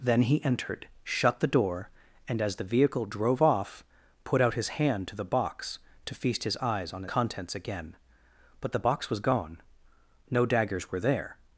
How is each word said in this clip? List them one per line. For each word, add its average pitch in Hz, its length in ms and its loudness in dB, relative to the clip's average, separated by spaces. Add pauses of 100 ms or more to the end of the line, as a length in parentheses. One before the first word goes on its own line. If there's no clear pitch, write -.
Then 120 220 4
he 131 200 2
entered, - 440 -2 (160)
shut - 360 2
the 156 80 2
door, 98 440 0 (360)
and, 113 140 -2
as 104 140 0
the - 80 -8
vehicle 120 420 2
drove 110 360 0
off, 127 420 2 (400)
put 127 180 2
out 120 140 2
his 110 140 -2
hand 113 400 0
to 104 60 -12
the 104 80 -6
box - 560 -4 (260)
to - 100 -8
feast - 280 -2
his 107 140 -2
eyes 101 340 -2
on 92 160 -8
contents 107 480 -2
again. 90 420 -8 (640)
But 131 120 -2
the 117 60 0
box 120 300 0
was 104 120 -2
gone 92 420 0 (680)
no 123 160 4
daggers 110 440 0
were 92 100 -2
there! 117 380 0 (180)